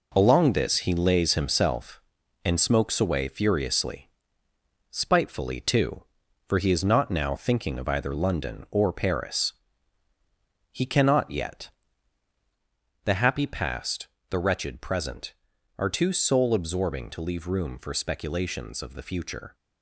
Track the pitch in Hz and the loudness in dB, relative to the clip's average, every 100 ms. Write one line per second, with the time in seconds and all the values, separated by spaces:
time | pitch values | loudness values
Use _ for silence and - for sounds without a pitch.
0 | _ 98 104 151 156 82 62 - - 87 | _ 4 6 8 6 2 0 0 0 2
1 | 90 90 82 - 69 - 90 58 - - | 4 4 2 0 0 0 0 0 -8 -20
2 | _ _ _ _ 92 87 - 113 107 - | _ _ _ _ -2 2 4 4 2 0
3 | 95 71 67 - 104 85 64 - 65 - | 0 0 -2 0 0 0 0 -2 -2 -10
4 | _ _ _ _ _ _ _ _ _ - | _ _ _ _ _ _ _ _ _ -8
5 | - 175 - - 64 64 - 117 76 - | 2 2 2 -6 -6 -4 0 2 2 -4
6 | _ _ _ _ _ 95 95 87 95 120 | _ _ _ _ _ 0 2 2 4 2
7 | - 82 71 67 - 120 - 64 65 71 | 2 -2 -2 -2 0 0 -2 -4 -2 -2
8 | 71 69 92 87 64 52 - 101 101 - | -2 -2 0 0 -4 -10 -4 2 2 2
9 | 98 73 - - - _ _ _ _ _ | -2 -2 -4 -4 -4 _ _ _ _ _
10 | _ _ _ _ _ _ _ - 135 143 | _ _ _ _ _ _ _ -6 0 4
11 | 135 143 - 71 - - - _ _ _ | 4 4 0 -6 -6 -10 -20 _ _ _
12 | _ _ _ _ _ _ _ _ _ _ | _ _ _ _ _ _ _ _ _ _
13 | - 92 123 139 139 - 78 60 - - | -2 2 2 0 -6 -4 -4 -4 -6 -8
14 | - _ _ 92 92 90 71 62 - 92 | -10 _ _ -2 0 -2 -6 -10 -6 -4
15 | 73 - - _ _ _ _ - 98 - | -4 -10 -14 _ _ _ _ -4 -4 0
16 | 180 180 - 131 123 110 80 90 92 69 | 0 2 2 2 4 2 0 -2 -2 -2
17 | 57 - 82 87 82 95 78 62 - - | -8 -6 -4 -4 -2 -2 -2 -6 -6 -4
18 | - 76 78 85 90 - 55 - 65 - | -4 -6 -4 -2 -2 -6 -8 -10 -10 -12
19 | - 90 - - - _ _ _ | -6 -6 -6 -10 -12 _ _ _